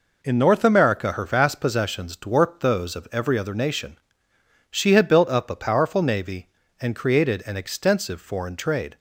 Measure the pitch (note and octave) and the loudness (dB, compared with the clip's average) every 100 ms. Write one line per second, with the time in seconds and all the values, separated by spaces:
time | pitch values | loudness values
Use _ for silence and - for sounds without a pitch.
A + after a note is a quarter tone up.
0 | _ _ C#3 B2 C#3+ G#3 A3+ G#3 C#3 G#2 | _ _ -2 2 4 4 4 4 4 2
1 | G2+ G2+ F#2+ A#2+ C#3+ - C#3 A2+ G2+ - | -4 -6 -2 0 0 0 -2 -2 -4 -6
2 | F2 F2 G2+ B2+ E3 - C3 G2+ F2 E2+ | -10 -12 -2 2 2 0 0 0 -4 -10
3 | - A#2 A#2+ B2 G2 G2+ C#3+ - - - | -6 -6 -2 -2 -2 -4 -4 -4 -10 -18
4 | _ _ _ _ _ _ _ - G3+ G3+ | _ _ _ _ _ _ _ -2 4 4
5 | F#3 D#3+ F3 B2+ - - - A2+ D#3 G3+ | 6 4 4 0 -2 -6 0 0 0 0
6 | D#3 G2+ F#2 F#2 - _ _ _ A#2+ A2 | 0 -2 -4 -10 -12 _ _ _ -6 -4
7 | C3+ C3 D3+ G2 G#2+ G2 F#2+ - F#3 G3 | 0 2 2 -2 -6 -8 -8 -2 0 0
8 | - F2 - G2 F2+ F2 - D3 D2 - | -4 -10 -8 -6 -6 -6 -4 -4 -6 -12